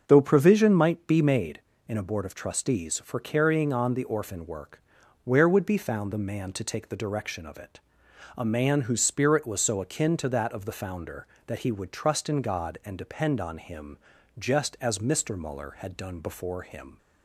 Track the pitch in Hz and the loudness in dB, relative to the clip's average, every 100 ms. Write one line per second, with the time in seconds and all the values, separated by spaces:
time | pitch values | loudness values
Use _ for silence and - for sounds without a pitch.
0 | - 143 143 151 156 208 220 185 160 170 | 10 8 10 6 8 8 6 6 4 2
1 | - 160 147 131 80 - _ _ - 110 | 2 4 4 2 -2 -10 _ _ -6 -6
2 | 92 107 92 - 101 - - 113 82 - | -2 -4 -4 -8 -6 -4 -2 -2 -2 -8
3 | - 123 - 151 156 160 147 123 123 123 | -6 -8 -2 0 2 2 0 0 0 -2
4 | 131 107 101 90 82 78 71 - _ _ | -2 -4 -4 -10 -10 -12 -12 -20 _ _
5 | _ _ - 131 170 196 180 208 - 107 | _ _ 2 6 6 6 4 0 0 -4
6 | 101 107 98 104 95 - - 110 - 95 | -2 -4 -4 -6 -8 -8 -6 -8 -8 -8
7 | 110 107 - - 78 71 - - _ _ | -4 -4 -6 -12 -12 -16 -18 -20 _ _
8 | _ - - - 113 117 131 143 120 117 | _ -20 -18 -6 -2 2 2 2 0 0
9 | - - 143 151 120 98 - 101 92 - | 0 2 4 4 0 -2 0 0 -4 0
10 | 156 170 131 120 113 113 98 - 98 90 | 0 2 0 -2 -2 -6 -10 -8 -8 -8
11 | 82 71 - _ - 113 131 101 92 - | -10 -12 -16 _ -10 -4 -4 -4 -8 -2
12 | 151 147 - 147 117 92 82 85 104 92 | -2 -2 -2 -2 -2 -4 -6 -10 -12 -12
13 | - - 156 127 85 80 - 80 73 71 | -12 -4 -2 -2 -4 -10 -14 -14 -14 -18
14 | _ _ _ - - 147 131 - 120 101 | _ _ _ -10 -2 0 -2 -4 -4 -2
15 | 117 156 - 98 78 71 71 - 95 90 | -2 -2 -4 -8 -8 -10 -12 -12 -12 -10
16 | 92 87 82 - 90 90 - 71 67 - | -10 -8 -10 -8 -8 -8 -10 -16 -18 -20
17 | _ _ | _ _